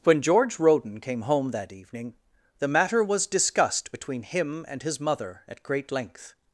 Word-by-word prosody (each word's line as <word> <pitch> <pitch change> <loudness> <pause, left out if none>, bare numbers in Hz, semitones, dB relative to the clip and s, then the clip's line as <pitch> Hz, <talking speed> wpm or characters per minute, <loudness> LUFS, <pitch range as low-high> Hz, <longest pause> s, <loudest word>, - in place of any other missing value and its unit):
When 160 -4 +5
George 230 - +4
Roden 155 - +3
came 125 0 -6
home 135 0 0
that 100 -5 -7
evening 115 +5 -13 0.4
the 140 - -2
matter 185 +10 +3
was 200 -1 0
discussed 190 -2 +2
between 125 -5 -8
him 165 - -4
and 135 -2 -10
his 155 -1 -4
mother 145 -11 -4
at - - -17
great 140 0 -4
length. 125 -9 -8
145 Hz, 175 wpm, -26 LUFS, 120-165 Hz, 0.4 s, When